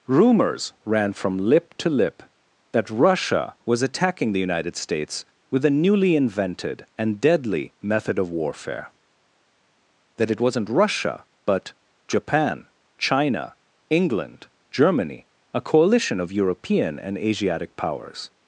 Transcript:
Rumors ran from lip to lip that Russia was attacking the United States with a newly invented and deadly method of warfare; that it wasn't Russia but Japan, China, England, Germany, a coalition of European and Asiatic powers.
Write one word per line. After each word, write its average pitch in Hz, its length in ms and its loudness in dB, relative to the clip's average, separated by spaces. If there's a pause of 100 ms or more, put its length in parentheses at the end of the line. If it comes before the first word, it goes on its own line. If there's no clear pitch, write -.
Rumors 139 640 4 (100)
ran 107 300 0
from 95 240 -2
lip 113 420 2
to 175 100 -2
lip 117 340 0 (480)
that 110 180 0
Russia 117 680 0 (100)
was 117 180 0
attacking 135 500 -2
the 95 60 0
United 87 360 -2
States - 500 -6 (260)
with 131 140 0
a 147 60 4
newly 185 440 4
invented 95 720 -2 (120)
and 110 220 -2
deadly 117 640 0
method 104 380 -2
of 92 100 -2
warfare; 78 600 -6 (1300)
that 110 140 0
it 107 80 0
wasn't 120 300 0
Russia 131 560 -2 (200)
but 95 280 0 (340)
Japan, 113 600 -2 (300)
China, 131 580 -2 (340)
England, 123 580 -2 (240)
Germany, 123 560 0 (260)
a 120 80 -2
coalition 165 600 2
of 87 100 -4
European 95 680 -2
and 98 180 -8
Asiatic 92 580 -2
powers. - 560 -8 (160)